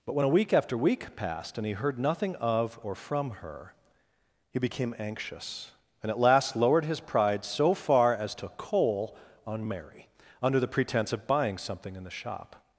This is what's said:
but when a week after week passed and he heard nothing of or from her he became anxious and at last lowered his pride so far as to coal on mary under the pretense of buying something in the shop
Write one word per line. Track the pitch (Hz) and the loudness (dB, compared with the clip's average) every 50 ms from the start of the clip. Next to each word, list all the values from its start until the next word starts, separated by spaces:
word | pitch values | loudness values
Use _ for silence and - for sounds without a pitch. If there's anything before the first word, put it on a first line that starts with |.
| _ | _
but | - 139 | -4 0
when | 147 139 | 2 2
a | 135 | 4
week | 147 185 220 - 196 | 4 4 4 4 4
after | 156 - - 131 | 2 4 2 -2
week | 117 127 180 254 - - - - | 2 2 2 2 0 -6 -16 -10
passed | - 107 87 80 80 - - - | -6 -6 -4 -4 -6 -8 -8 -8
and | 117 107 | -4 -4
he | 107 101 | -4 -4
heard | 95 127 143 135 120 | -2 -2 -4 -2 0
nothing | 127 147 165 - 208 190 175 | -2 -2 0 0 -4 -6 -4
of | - 117 117 113 113 117 110 - - - | -2 0 0 2 2 0 -2 -6 -10 -8
or | 104 95 | -8 -8
from | - - - 147 143 143 131 | -8 -6 -4 -4 -4 -4 -4
her | 104 - - 80 76 67 80 87 _ _ _ _ _ _ _ _ _ _ _ _ _ _ _ _ | -8 -10 -12 -12 -12 -12 -16 -18 _ _ _ _ _ _ _ _ _ _ _ _ _ _ _ _
he | _ 127 | _ -2
became | 123 120 - - 127 120 117 | -2 -2 -2 -4 -4 -4 -4
anxious | - 107 107 107 - - - - - - - - - - - _ _ _ _ _ _ | -6 -8 -8 -8 -8 -10 -12 -12 -12 -12 -12 -12 -14 -14 -16 _ _ _ _ _ _
and | - 110 | -6 -4
at | 107 117 | 0 6
last | 120 123 131 135 135 - - | 6 8 8 8 4 2 0
lowered | 110 117 123 147 165 156 | 2 4 4 4 4 2
his | 156 160 - | 0 -6 -6
pride | - - - 120 104 104 104 101 - | -6 0 2 4 4 4 2 0 -4
so | - - - 147 165 196 | -8 -2 2 2 2 2
far | - - - 143 123 120 120 117 | 0 2 4 6 6 6 4 4
as | 104 107 104 - | 0 -4 -6 -6
to | - - - - | -10 -12 -12 -12
coal | - - - - 202 160 120 104 98 107 - - - - - - _ _ | -14 -8 -2 2 2 2 2 2 -2 -4 -6 -10 -20 -20 -20 -20 _ _
on | 113 110 110 110 | -8 -6 -4 -4
mary | 110 101 87 76 - - - - _ _ _ - - - _ | -4 -6 -6 -8 -14 -20 -20 -20 _ _ _ -20 -20 -8 _
under | 127 131 135 135 | 0 2 4 2
the | 123 | 2
pretense | 120 - 143 127 - - 117 110 - | 2 0 -2 0 2 2 0 0 0
of | 120 107 - | -4 -6 -2
buying | - 135 151 139 107 98 | 0 0 0 2 -2 -2
something | 90 - - 98 90 - 98 92 | -6 -8 -10 -10 -10 -10 -12 -12
in | 95 | -12
the | 92 90 | -12 -12
shop | - - - 120 98 92 - _ - - _ _ _ | -12 -10 -10 -10 -10 -10 -12 _ -20 -20 _ _ _